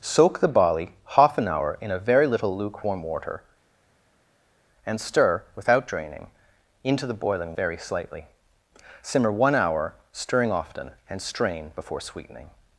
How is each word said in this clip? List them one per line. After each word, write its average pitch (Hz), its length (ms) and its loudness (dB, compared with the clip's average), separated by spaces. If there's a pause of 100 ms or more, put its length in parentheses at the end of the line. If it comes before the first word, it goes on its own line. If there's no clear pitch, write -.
Soak 175 360 6
the 185 80 4
barley 87 420 4 (200)
half 143 280 6
an 117 100 0
hour 76 320 -2
in 107 120 -8
a 92 80 -2
very 123 260 4
little 107 320 0
lukewarm 101 460 -4
water, 80 400 -8 (1400)
and 107 160 -4
stir, 95 440 2 (100)
without 123 320 2
draining, 78 400 -8 (560)
into 139 240 0
the 120 80 -4
boiling 92 420 -4
very 87 220 -2
slightly. 80 460 -8 (760)
Simmer 117 300 0
one 127 240 2
hour, 82 400 0 (180)
stirring 120 380 -2
often, 80 400 -6 (180)
and 95 140 -10
strain 82 520 -6
before - 260 -8
sweetening. - 500 -16 (280)